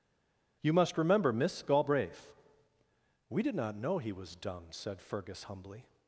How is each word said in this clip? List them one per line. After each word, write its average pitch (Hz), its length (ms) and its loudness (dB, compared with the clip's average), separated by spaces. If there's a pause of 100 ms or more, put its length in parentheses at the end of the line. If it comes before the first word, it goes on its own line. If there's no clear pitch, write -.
(600)
"You 147 120 4
must 175 240 4
remember, 165 340 4
Miss 131 300 -2
Galbraith, 139 720 2 (960)
we 151 120 0
did 269 120 0
not 110 220 -2
know 143 220 -2
he 113 140 -4
was 92 240 -10
dumb," 87 360 -8
said 101 280 -8
Fergus, 101 440 -8
humbly. 98 440 -14 (200)